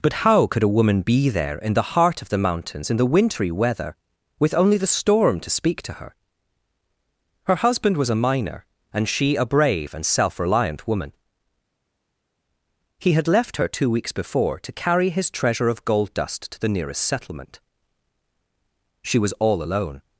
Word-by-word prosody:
But 150 - +2
how 220 -1 +5
could 115 - -1
a 105 -1 +3
woman 105 -3 +3
be 125 +8 +2
there 75 - -3
in 110 0 -2
the - - -1
heart 170 0 +3
of - - -15
the 100 - -1
mountains 85 -5 -3
in 115 - 0
the 125 - +3
wintry 150 - +2
weather, 115 +6 -2 0.4
with 150 +1 +2
only 195 +5 +4
the 195 -1 -2
storm 210 +4 +3
to - - -12
speak 165 +1 0
to - - -9
her? - - -16 1.3
Her 185 - +2
husband 220 -1 +1
was 140 -4 0
a 115 - +1
miner 125 +2 -2 0.3
and 105 +1 -1
she 140 +6 +1
a 125 - 0
brave 120 - +1
and 80 0 -6
self - - +1
reliant 75 +7 -1
woman. 100 -11 -3 1.9
He 180 - +2
had 160 0 +1
left 220 +8 +2
her - - +1
two 135 - -1
weeks 115 0 -2
before - - -2
to - - -12
carry 180 +1 +1
his 190 +1 -2
treasure 120 -1 0
of 115 -3 -4
gold 105 -2 0
dust - - -6
to - - -13
the 110 - -1
nearest 85 -9 -3
settlement - - -5 1.4
She 125 - +1
was 105 -3 0
all 110 -6 0
alone! 85 -4 -4
120 Hz, 180 wpm, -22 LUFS, 100-165 Hz, 1.9 s, how